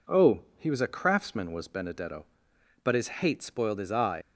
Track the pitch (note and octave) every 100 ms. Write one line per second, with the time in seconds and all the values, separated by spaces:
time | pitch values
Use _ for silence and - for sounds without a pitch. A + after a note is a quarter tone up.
0 | - F#3 E3 G2+ - _ D#3+ C3 B2 -
1 | F3+ G3 - G#2+ F2 E2+ - F#2+ F2+ E2+
2 | E2+ D#2 - _ _ _ _ _ - A#2+
3 | A2+ - F3+ A#2+ - - A2+ G#2 F#2 A2+
4 | A2 E2 -